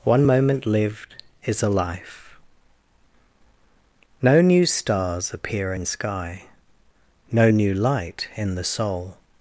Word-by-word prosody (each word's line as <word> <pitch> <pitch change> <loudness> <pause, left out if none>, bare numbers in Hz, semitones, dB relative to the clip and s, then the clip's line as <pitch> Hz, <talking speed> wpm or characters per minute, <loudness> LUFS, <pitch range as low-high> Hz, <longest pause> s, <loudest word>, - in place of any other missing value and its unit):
One 125 +5 +4
moment 135 -1 +3
lived, 105 0 -2 0.3
is 110 +1 0
a 110 - +2
life. 95 -2 -5 1.8
No 135 +6 +7
new 180 0 +6
stars 95 - -1
appear 95 -4 -5
in 90 -1 -7
sky; 95 -1 -6 0.9
no 115 -1 +5
new 105 -2 +3
light 110 -2 -2
in 105 -4 -5
the 90 - -6
soul. 95 -3 -3
105 Hz, 115 wpm, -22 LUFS, 95-120 Hz, 1.8 s, No